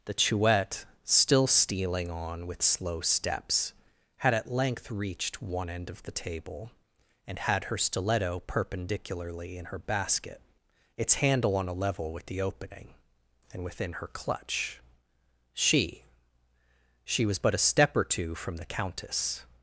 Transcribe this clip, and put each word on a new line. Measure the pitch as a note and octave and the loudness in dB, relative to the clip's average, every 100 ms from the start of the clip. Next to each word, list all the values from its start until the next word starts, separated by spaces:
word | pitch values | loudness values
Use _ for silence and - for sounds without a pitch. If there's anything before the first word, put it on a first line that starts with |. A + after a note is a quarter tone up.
The | - | -4
Chouette, | G2+ - G#2 G#2+ G#2 F#2+ - - - | 0 2 6 6 6 2 -8 -12 -16
still | - - - C3+ | 2 4 6 6
stealing | C3 - - F#2+ F#2 F2+ F2 | 6 4 4 0 0 -2 -2
on | E2 E2 E2 | -4 -6 -6
with | F2 E2 | -8 0
slow | - - F2+ E2 | 0 2 -2 -2
steps, | - - F2+ - - G2 - - _ _ _ _ | 0 0 0 -4 -2 -2 -2 -10 _ _ _ _
had | C3 | 2
at | A2+ - | 2 -2
length | B2 C3 A#2+ - | -2 -2 -4 -6
reached | G#2 G2+ F2 - - | -4 -4 -4 -6 -6
one | G2 F2+ F2 | -4 -4 -4
end | F2 E2+ | -6 -8
of | - | -10
the | - | -8
table, | - F#2 E2 F2 D#2+ A#2 _ _ _ _ _ - | -8 -6 -6 -8 -10 -12 _ _ _ _ _ -10
and | G2+ | -4
had | - G2 | 0 0
her | - G#2 | 0 -2
stiletto | - F#2+ F#2+ A2+ F2+ F2+ - | 0 0 2 2 0 -2 -2
perpendicularly | A2+ F#2+ F#2+ F2+ G#2 - F2 E2+ E2+ F2 F2+ | -2 -2 -4 -4 -4 -4 -6 -6 -8 -8 -10
in | |
her | E2+ F2+ | -8 -8
basket, | - G#2 F#2+ - - - _ _ _ _ _ - | -4 -2 0 -2 -4 -16 _ _ _ _ _ -4
its | A2+ | 2
handle | - C#3 C3 A2+ F#2+ | 4 6 6 4 2
on | F#2 | 0
a | |
level | F2+ G2 F#2 D#2+ | 0 0 0 -4
with | E2+ - | -6 -6
the | F#2 | -2
opening, | F#2+ - F2+ F#2 G2 - _ _ _ _ _ | -2 -4 -14 -12 -16 -20 _ _ _ _ _
and | F#2 | -8
within | F2 - F#2+ | -8 -4 -6
her | E2+ - | -6 -10
clutch. | - - - - - - - - _ _ _ _ _ _ | -8 -4 -4 -4 -4 -4 -8 -20 _ _ _ _ _ _
She | - - D3+ F2 - - _ _ _ _ _ _ _ _ _ | -2 4 4 2 -6 -20 _ _ _ _ _ _ _ _ _
She | - - | -6 0
was | A2 G2 | 0 2
but | A2 | 2
a | - | 4
step | - - D3 B2 | 4 6 6 4
or | |
two | F#2+ - E2 | 0 0 -2
from | E2 - E2+ | -4 -6 -8
the | |
countess. | D2+ - F#2+ - - - - - - - | -6 -4 -4 -6 -6 -4 -4 -6 -12 -20